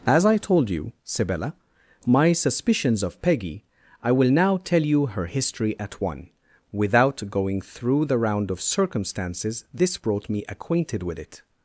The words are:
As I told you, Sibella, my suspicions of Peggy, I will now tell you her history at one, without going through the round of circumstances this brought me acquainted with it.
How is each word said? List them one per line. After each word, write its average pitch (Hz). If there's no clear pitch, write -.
As 151
I 214
told 165
you, 85
Sibella, 92
my 143
suspicions 151
of 90
Peggy, 101
I 120
will 131
now 185
tell 175
you 147
her 95
history 110
at -
one, 82
without 107
going 98
through 139
the 139
round 104
of 90
circumstances 110
this 180
brought 101
me 104
acquainted 156
with 87
it. -